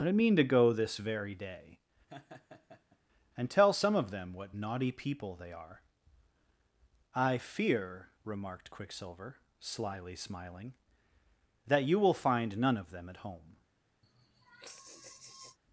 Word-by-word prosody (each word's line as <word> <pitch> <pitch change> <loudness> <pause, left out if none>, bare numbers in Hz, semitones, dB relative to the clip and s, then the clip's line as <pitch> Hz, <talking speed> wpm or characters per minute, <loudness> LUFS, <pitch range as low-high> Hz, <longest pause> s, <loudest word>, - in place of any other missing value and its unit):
"But 155 - 0
I 180 - +2
mean 220 0 +5
to 150 - +8
go 125 -3 +6
this 110 -1 -2
very 105 -1 -5
day, 95 0 -14 1.6
and 125 +1 -3
tell 200 +9 +7
some 200 +1 +2
of 185 - +1
them 95 -3 -10
what 100 +2 -13
naughty 120 +5 -3
people 130 -7 -7
they 85 0 -15
are!" 85 -1 -17 1.3
"I 130 -1 +1
fear," 95 - -3
remarked 100 -4 -10
Quicksilver, 85 -1 -13 0.2
slyly 90 -2 -8
smiling, 95 +5 -12 0.9
"that 140 +1 +4
you 175 +9 +3
will 190 -4 +6
find 115 -8 0
none 125 0 +3
of 95 -3 -12
them 90 -1 -14
at 90 - -16
home." 85 -4 -15
110 Hz, 125 wpm, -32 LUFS, 90-130 Hz, 1.6 s, to